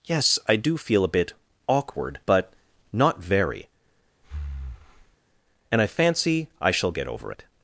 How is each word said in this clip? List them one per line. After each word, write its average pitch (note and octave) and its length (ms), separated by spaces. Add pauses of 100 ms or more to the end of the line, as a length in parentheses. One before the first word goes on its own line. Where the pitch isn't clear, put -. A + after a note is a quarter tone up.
"Yes, D#3+ 420
I A2 80
do D3+ 240
feel G#2 240
a F2+ 120
bit F2 180 (340)
awkward, B2+ 580
but F#2+ 300 (360)
not C3 280
very. F2 500 (2000)
And A2+ 100
I G#2 60
fancy E3 640 (120)
I - 100
shall - 200
get C#2 160
over A1+ 260
it." G1+ 160 (200)